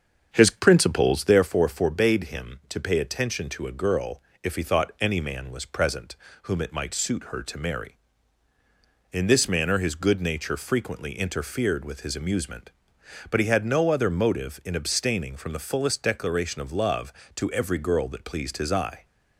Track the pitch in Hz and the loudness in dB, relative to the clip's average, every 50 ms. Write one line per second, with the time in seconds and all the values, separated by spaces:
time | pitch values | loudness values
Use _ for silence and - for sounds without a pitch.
0 | _ _ _ _ _ _ - - - 107 - _ - 196 180 160 - 87 78 - | _ _ _ _ _ _ 6 8 8 8 6 _ 8 8 8 8 6 2 2 4
1 | 65 64 65 71 - - 104 98 90 - - 92 85 78 - - 90 80 78 87 | 4 4 4 2 4 6 6 6 6 4 2 2 2 2 2 0 0 0 2 2
2 | 110 113 110 107 90 76 69 65 64 58 65 - _ _ - 85 82 - 87 80 | 2 4 2 2 -2 -6 -10 -12 -12 -12 -16 -18 _ _ -8 -8 -2 0 0 0
3 | 71 - - - 127 120 - - 82 71 - - 71 65 64 67 92 101 92 73 | 0 -2 -4 -4 -4 -4 -4 -6 -6 -8 -8 -8 -8 -8 -6 -2 0 0 0 0
4 | 62 60 60 - _ _ _ _ - 92 - 87 82 - 90 82 - - - _ | -2 -6 -10 -12 _ _ _ _ -6 -4 -4 -4 -2 2 2 2 2 0 -4 _
5 | 107 104 104 90 78 73 67 64 67 64 62 64 - - - - 85 76 69 67 | -2 0 0 -2 -2 -4 -6 -8 -10 -10 -10 -10 -12 -10 0 0 0 0 0 -4
6 | 57 - - _ - - - - _ - 98 85 78 73 - 73 71 71 - - | -12 -14 -20 _ -20 -20 -20 -16 _ -2 -2 -2 -2 -4 -4 -6 -6 -4 -4 -4
7 | - - - 71 - - - 64 62 - - 73 73 85 76 60 53 - _ _ | -2 -2 -4 -6 -6 -8 -10 -10 -10 -10 -10 -6 -6 -4 -4 -6 -8 -12 _ _
8 | _ _ _ _ _ _ _ _ _ _ _ _ _ _ _ _ _ _ _ _ | _ _ _ _ _ _ _ _ _ _ _ _ _ _ _ _ _ _ _ _
9 | _ _ - 92 92 101 131 131 - - 95 82 78 85 98 98 92 82 76 80 | _ _ -4 -2 4 4 4 4 4 0 0 0 2 2 0 0 0 -2 -2 2
10 | - 101 107 95 90 82 78 73 - - 73 71 - - 131 123 110 - - - | 2 2 2 4 0 -2 -2 -4 -4 -6 -6 -8 -2 -2 -2 -2 -2 -4 -12 -10
11 | - 73 60 - 98 87 - 80 73 - - 127 123 104 80 69 71 73 71 - | -10 -10 -6 -4 -6 -4 -4 -6 -6 -4 -4 -2 0 0 0 -2 -4 -10 -12 -8
12 | - 76 71 71 76 90 101 95 - - - 58 - - _ _ _ _ _ _ | -8 -8 -6 -4 -2 0 0 0 -2 -4 -12 -18 -18 -20 _ _ _ _ _ _
13 | _ - - - - - - 110 107 110 117 110 107 113 131 156 165 165 156 135 | _ -20 -20 -18 -6 -2 0 0 2 4 2 2 2 2 2 2 4 2 2 2
14 | 120 95 85 87 110 117 95 71 65 67 - - _ - 87 82 73 - - - | 2 0 2 4 2 2 2 0 -4 -8 -12 -12 _ -4 -4 -4 -2 -2 -4 -2
15 | - 127 117 95 73 65 65 67 - 82 78 73 - - - 135 139 139 - - | -2 -2 -2 -2 -4 -6 -10 -10 -10 -8 -8 -8 -6 -4 -2 0 0 0 -2 0
16 | - 113 110 - - 90 82 87 85 80 - 76 71 67 78 95 110 104 69 60 | 0 -2 -2 0 -2 0 0 0 -2 -2 -6 -8 -8 -6 -2 0 0 0 0 -2
17 | 62 - _ - - - - - 98 - - - - 95 90 80 76 87 87 80 | -4 -10 _ -20 -20 -14 -6 -4 -4 -2 0 -2 0 0 -2 -2 0 2 2 2
18 | 67 64 64 - - - - 82 69 65 - - 76 76 98 95 73 55 - - | 0 -2 -6 -10 -10 -8 -6 -6 -6 -6 -6 -6 -4 -2 0 -2 -2 -4 -8 -14
19 | _ _ _ _ _ _ _ | _ _ _ _ _ _ _